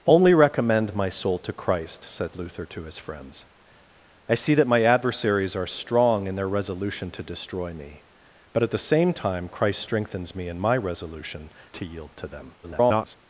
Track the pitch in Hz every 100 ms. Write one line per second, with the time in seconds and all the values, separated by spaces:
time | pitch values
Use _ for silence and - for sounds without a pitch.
0 | - 165 185 170 147 - 117 110 110 98
1 | 95 - 101 90 - - - 90 80 -
2 | - - - 87 87 - 82 - 80 -
3 | - 76 67 - - _ _ _ _ _
4 | _ _ - 117 - 147 123 120 113 123
5 | 123 - 110 101 95 95 90 - - 120
6 | 120 107 95 95 95 101 98 90 101 -
7 | 92 - 87 87 - 95 87 82 71 73
8 | _ _ _ _ _ 113 117 107 - 156
9 | 175 170 101 90 87 - 104 98 - 110
10 | 104 95 87 95 87 85 104 127 95 87
11 | 82 80 78 80 78 - - - 87 82
12 | 76 - 76 71 - - 85 82 123 110
13 | - -